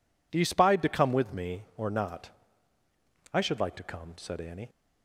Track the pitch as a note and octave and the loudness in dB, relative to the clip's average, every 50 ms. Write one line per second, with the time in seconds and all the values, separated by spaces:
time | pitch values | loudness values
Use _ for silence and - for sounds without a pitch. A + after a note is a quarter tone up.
0 | _ _ _ _ _ _ - E3 F3 - - - F3+ F#3+ G3+ F3+ D#3 D3+ - - | _ _ _ _ _ _ 0 0 0 2 6 6 6 6 6 4 2 0 4 4
1 | D3 C3 B2 C3 B2+ G2+ F#2 F#2+ F2+ F2+ F2+ G2 G#2+ - _ - A2 G#2 G#2 G#2+ | 4 4 4 0 0 0 -4 -6 -4 -4 -6 -8 -10 -16 _ -6 -4 -2 0 0
2 | G#2 F2 F2 E2 - - - _ _ _ _ _ _ _ _ _ _ _ _ _ | -2 -2 -4 -12 -14 -18 -20 _ _ _ _ _ _ _ _ _ _ _ _ _
3 | _ _ _ _ _ - - E3 G3 - D#3+ A2 G2+ F2+ - - F#2 - - F2 | _ _ _ _ _ -2 -2 0 0 0 0 0 0 -2 -2 -8 -12 -12 -12 -12
4 | E2 E2 E2+ - - - F2+ E2 E2 E2+ F2 F#2+ A2+ - _ _ _ _ _ _ | -12 -14 -16 -14 -10 -8 -8 -8 -8 -10 -10 -10 -12 -14 _ _ _ _ _ _